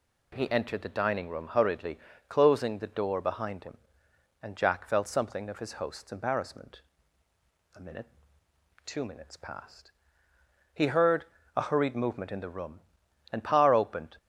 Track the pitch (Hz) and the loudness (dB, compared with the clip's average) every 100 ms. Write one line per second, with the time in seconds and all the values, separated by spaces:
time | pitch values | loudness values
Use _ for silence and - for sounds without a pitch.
0 | _ _ _ 123 131 117 110 107 92 107 | _ _ _ -6 0 0 0 -6 -4 0
1 | 104 101 85 82 82 120 107 82 85 76 | 0 0 -4 -8 0 4 4 2 -6 -10
2 | - - _ - 147 135 120 104 101 - | -16 -20 _ 6 6 6 0 -4 -6 -4
3 | 101 95 92 90 107 95 82 - _ _ | -2 0 -2 -2 -8 -8 -14 -18 _ _
4 | _ _ _ _ 113 95 101 90 - 104 | _ _ _ _ -14 0 2 2 0 0
5 | 101 135 113 98 104 101 110 - 78 - | 2 -2 -2 -6 -8 -8 -10 -8 -8 -8
6 | - 98 123 131 87 - - - _ _ | -14 -8 -4 -2 -4 -14 -20 -20 _ _
7 | _ _ _ _ _ _ _ - 90 80 | _ _ _ _ _ _ _ -16 -12 -12
8 | - _ _ _ _ _ _ _ - 147 | -14 _ _ _ _ _ _ _ -10 -8
9 | 117 80 78 - - - - - _ _ | -8 -10 -18 -16 -12 -12 -14 -20 _ _
10 | _ _ _ _ _ _ _ - 147 147 | _ _ _ _ _ _ _ -2 2 4
11 | 170 165 - _ _ - - 147 143 120 | 4 4 -2 _ _ -4 0 2 2 0
12 | 120 101 95 98 92 90 85 85 _ _ | -2 -4 -6 -6 -8 -8 -10 -12 _ _
13 | _ _ _ 113 - 151 147 117 104 85 | _ _ _ -8 2 6 8 6 4 -6
14 | 80 - | -10 -18